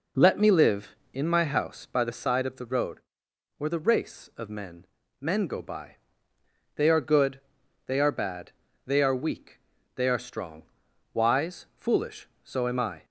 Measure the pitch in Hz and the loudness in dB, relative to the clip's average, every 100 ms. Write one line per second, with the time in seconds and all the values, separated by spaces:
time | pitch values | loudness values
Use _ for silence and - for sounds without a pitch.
0 | _ - 175 185 214 175 131 101 - _ | _ 4 4 6 4 6 4 2 -8 _
1 | _ 131 156 170 156 139 82 - - 123 | _ -6 0 0 0 -2 -2 -10 -6 -2
2 | 117 - 135 127 127 - 117 127 95 82 | -2 -2 -2 0 -2 -6 -4 -2 -2 -6
3 | _ _ _ _ _ _ 151 165 160 214 | _ _ _ _ _ _ -4 0 2 2
4 | - - - - 107 104 95 85 - _ | 0 -16 -18 -12 -8 -8 -10 -14 -20 _
5 | _ _ 147 208 165 104 85 82 71 - | _ _ -4 -2 -2 -6 -8 -10 -10 -20
6 | _ _ _ _ _ _ _ - 151 160 | _ _ _ _ _ _ _ -2 2 2
7 | 131 151 135 131 _ _ _ _ - 135 | 2 2 2 -2 _ _ _ _ -6 0
8 | 147 123 101 90 87 _ _ _ - 143 | 0 0 -4 -6 -14 _ _ _ -2 2
9 | 139 127 156 139 - - _ _ _ - | 2 0 -2 -6 -12 -20 _ _ _ -2
10 | 127 123 - - 87 78 - _ _ _ | 0 0 -4 -8 -8 -12 -20 _ _ _
11 | _ 113 113 131 165 - - _ - 208 | _ 0 2 2 -2 -10 -20 _ 0 0
12 | 90 - - _ - 131 123 123 110 82 | 0 -10 -20 _ -8 -2 -2 0 -4 -6
13 | _ | _